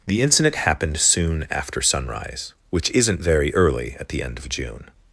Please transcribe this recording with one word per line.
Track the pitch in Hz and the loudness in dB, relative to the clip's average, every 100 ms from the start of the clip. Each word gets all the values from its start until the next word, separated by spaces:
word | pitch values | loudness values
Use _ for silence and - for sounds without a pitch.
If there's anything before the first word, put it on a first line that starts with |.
| - | 0
The | 104 | 2
incident | 139 - 156 | 4 4 4
happened | - - 76 78 76 | 2 0 2 0 2
soon | - - 82 80 71 | 2 2 2 0 -4
after | 71 - - | -6 -6 -2
sunrise, | - 69 62 55 - 60 - _ _ | 0 0 -4 -8 -10 -12 -14 _ _
which | 90 - | -2 0
isn't | 127 113 87 | 2 2 2
very | 85 78 73 | 2 2 2
early | - 85 62 60 - | 4 4 2 -6 -10
at | - | -6
the | - | -6
end | 64 58 | -6 -8
of | - | -8
June. | - 60 53 - _ _ | -8 -8 -10 -18 _ _